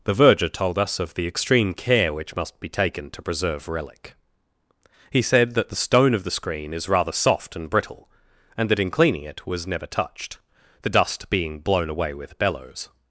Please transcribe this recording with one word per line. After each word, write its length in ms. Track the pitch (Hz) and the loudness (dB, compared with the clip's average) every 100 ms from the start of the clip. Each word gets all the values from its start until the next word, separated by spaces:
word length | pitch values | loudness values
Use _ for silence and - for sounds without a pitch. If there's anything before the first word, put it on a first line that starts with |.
The 100 | - | -2
verger 360 | 98 143 123 85 | 6 6 6 0
told 300 | - 95 90 | -2 -2 0
us 200 | 101 - | -2 -4
of 140 | 87 | -6
the 140 | - 85 | -4 -4
extreme 460 | - - 127 101 | -4 2 2 2
care 400 | 85 - 120 85 | -2 2 2 2
which 220 | 76 80 | -2 -8
must 240 | - 82 _ | -6 -8 _
be 100 | 80 | -8
taken 420 | - 95 78 71 | -2 -2 -2 -12
to 100 | - | -10
preserve 460 | - 80 87 73 82 | -6 -2 -2 -4 -6
relic. 480 | 82 73 _ - _ _ _ _ _ _ _ _ _ _ | -8 -8 _ -20 _ _ _ _ _ _ _ _ _ _
He 100 | 131 | 0
said 320 | 110 127 120 | 4 4 4
that 140 | 117 - | 0 -2
the 60 | |
stone 380 | 95 - 123 135 | -6 4 6 6
of 100 | 110 | 2
the 80 | 90 | -2
screen 420 | - 90 78 76 | -6 -6 -6 -6
is 160 | 82 82 | -8 2
rather 220 | 92 82 | 2 2
soft 440 | - 135 104 - | 2 2 2 -4
and 140 | - 80 | -10 -2
brittle, 380 | 107 - - _ _ _ _ _ - | -2 -2 -16 _ _ _ _ _ -4
and 120 | 110 | 0
that 100 | 101 | 2
in 100 | 95 | 0
cleaning 340 | - 165 82 | 2 2 2
it 220 | 73 - | -8 -12
was 220 | - 90 85 | -8 -6 -4
never 180 | 87 | -6
touched, 520 | - - 90 - - - _ _ _ _ | -4 -4 -4 -8 -14 -14 _ _ _ _
the 60 | - | 2
dust 400 | 104 90 - - | 2 2 -2 -4
being 300 | 98 80 76 | -2 -2 -4
blown 300 | 80 92 80 | 0 2 0
away 240 | 78 80 | -2 -4
with 260 | 71 71 - | -4 -14 -2
bellows. 500 | 101 71 64 - - _ _ | 0 0 -12 -16 -16 _ _